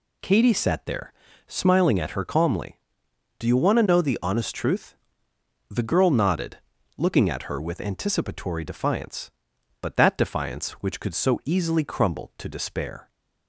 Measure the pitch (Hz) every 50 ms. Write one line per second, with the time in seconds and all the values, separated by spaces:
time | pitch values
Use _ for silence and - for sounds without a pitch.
0 | _ _ _ _ - - 190 220 233 254 220 - - 98 80 - _ - - -
1 | - - _ _ _ _ - _ _ _ - - - 180 180 185 185 156 107 90
2 | 78 87 - 101 95 - - 156 170 156 110 82 57 50 - _ _ _ _ _
3 | _ _ _ _ _ _ _ _ 113 117 120 127 147 190 220 240 220 190 175 175
4 | 165 147 113 - - 92 98 117 113 - - - - 123 175 214 - - _ _
5 | _ _ _ _ _ _ _ _ _ _ _ _ _ _ 104 113 117 117 151 180
6 | 190 180 151 113 104 95 85 71 62 53 - - _ _ _ _ _ _ _ -
7 | 143 190 - 156 107 87 69 64 - - 73 69 78 82 85 - - 104 95 -
8 | - 104 - - - - 87 - - 92 85 82 80 - 82 - - 147 131 78
9 | - - - - - - _ _ _ _ _ _ _ _ _ _ - 82 - -
10 | 135 190 - - 117 - - 80 71 67 62 71 - - - - - 98 - -
11 | - 98 82 - - 135 127 - _ 139 175 190 170 165 165 165 147 - - -
12 | 117 92 80 67 - - _ - - - - 71 - - _ 87 73 62 50 -
13 | - _ _ _ _ _ _ _ _